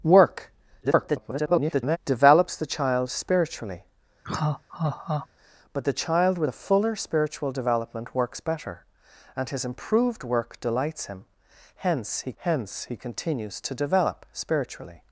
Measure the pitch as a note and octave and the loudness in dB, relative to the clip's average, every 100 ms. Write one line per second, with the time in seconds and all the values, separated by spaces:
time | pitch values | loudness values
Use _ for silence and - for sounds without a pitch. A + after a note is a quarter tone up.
0 | D#3+ F#3+ D#3+ - - _ _ - C3+ D3+ | 8 8 8 2 -18 _ _ -6 2 2
1 | - D3 - C3+ D3+ F3 D3+ C#3+ B2 E3 | 2 -4 -2 -4 2 2 2 0 0 -2
2 | - A#2+ C#3+ D#3 F3+ - D3+ - C3+ B2+ | -2 6 8 8 4 -4 -8 -4 0 0
3 | B2+ - - F#3 D#3+ - G#2+ F2+ - _ | -2 -6 0 0 0 -6 -10 -10 -14 _
4 | _ _ - G#2 D3+ C#3+ _ - D#3 - | _ _ -10 -4 -2 -4 _ -4 -4 -4
5 | - D3+ - _ _ _ _ C#3+ C3+ C3 | -6 -6 -6 _ _ _ _ -2 -2 -2
6 | - E3 F#3 F3+ D3+ - - G3 A3 G#3+ | 0 2 2 2 -2 -4 0 2 2 -4
7 | - D#3+ D3+ - C#3+ C3 A#2+ A#2 A2+ A2+ | -2 0 -2 -2 -6 -2 0 0 -2 -8
8 | A#2 B2+ A#2+ - - D#3+ - F2 _ _ | -4 -2 -2 -4 -6 -4 -6 -12 _ _
9 | _ - - - C3 C3+ B2+ B2+ - A3 | _ -20 -12 -8 -6 -4 -6 -8 0 2
10 | B3 A3+ A#2+ A#2+ A2 - B2 A#2+ D3+ - | 2 -2 0 0 -2 -6 -2 0 -2 -6
11 | - F#2+ A#2 _ _ _ - _ F#3 D3 | -10 -12 -14 _ _ _ -20 _ -2 -2
12 | G#2+ - - - F3 D3+ G2+ - - A#2+ | -2 -6 -8 -6 -2 -2 -4 -10 -10 -8
13 | A#2+ A#2 - C3+ G#2+ - - B2 C#3+ F#3 | -8 -6 -4 -4 -6 -10 -10 -4 0 2
14 | C3+ - - - - D#3 B2+ - E2 E2+ | 0 -4 -16 -14 -4 -2 -2 -10 -16 -18
15 | _ | _